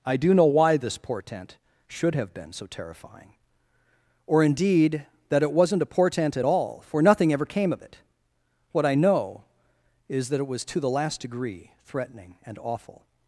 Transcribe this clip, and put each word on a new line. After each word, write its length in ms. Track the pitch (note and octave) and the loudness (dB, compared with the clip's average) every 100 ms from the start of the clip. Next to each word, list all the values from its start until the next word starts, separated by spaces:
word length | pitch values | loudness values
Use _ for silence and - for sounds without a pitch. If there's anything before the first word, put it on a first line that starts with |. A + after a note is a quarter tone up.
I 120 | - C3 | -2 0
do 160 | D#3+ | 4
know 120 | F#3+ | 6
why 320 | D#3+ D3 D#3+ D#3 | 6 6 4 2
this 200 | B2 - | -2 -10
portent 600 | - A2 - G2+ F#2 - _ _ _ | -10 -10 -10 -16 -16 -20 _ _ _
should 280 | - E3+ | -4 -2
have 180 | D#3 G2+ | -2 -6
been 200 | F#2 D#2+ | -12 -16
so 120 | - | -16
terrifying, 680 | G2 - E2 E2 - - - _ _ _ _ _ _ _ _ _ | -14 -14 -14 -16 -20 -20 -20 _ _ _ _ _ _ _ _ _
or 180 | - D#3 | 2 4
indeed 640 | D3+ C#3+ G3 F3 D#3 D#3 - _ _ | 4 2 2 4 2 0 -12 _ _
that 140 | C#3+ | 0
it 80 | D3 | 2
wasn't 300 | D3+ F3+ G3+ | 2 2 0
a 40 | |
portent 500 | D3+ - F3+ - D#3 | -2 0 0 0 -4
at 100 | C3+ | -2
all, 380 | B2+ F3+ A#2+ - | -2 -2 -4 -10
for 160 | - D3+ | -6 2
nothing 320 | F3 G#3 E3 | 4 4 2
ever 120 | C#3+ | 0
came 280 | D3 G3+ F#3+ | -2 -2 -2
of 80 | B2 | -4
it; 160 | - - _ _ _ _ _ _ _ | -10 -20 _ _ _ _ _ _ _
what 140 | D#3 | -2
I 100 | D3 | 0
know 480 | C#3 F3+ F3 G2 G#2 _ _ _ _ _ _ _ | 2 2 2 -4 -14 _ _ _ _ _ _ _
is 220 | C3+ B2 | -6 -4
that 100 | C#3 | -4
it 80 | C#3 | -4
was 160 | B2+ | -8
to 140 | - F3 | -6 -4
the 100 | C#3 | -2
last 320 | C3+ D3+ - | -2 -4 -6
degree 500 | B2+ A#2+ B2+ F2+ - _ | -12 -8 -8 -10 -18 _
threatening 520 | _ C#3+ B2+ A2+ F2+ F2 | _ -8 -8 -12 -20 -20
and 120 | - - | -18 -12
awful. 440 | A#2 A#2 - - _ _ | -8 -8 -10 -20 _ _